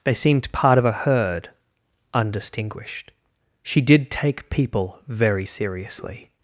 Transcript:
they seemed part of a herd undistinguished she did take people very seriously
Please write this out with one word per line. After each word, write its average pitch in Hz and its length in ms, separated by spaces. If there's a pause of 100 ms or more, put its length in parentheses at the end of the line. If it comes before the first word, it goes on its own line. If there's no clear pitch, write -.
they 131 100
seemed 139 380
part 131 260
of 123 80
a 117 60
herd 104 580 (640)
undistinguished 107 960 (500)
she - 200
did 135 280
take - 400
people 104 580
very 107 380
seriously 98 880 (140)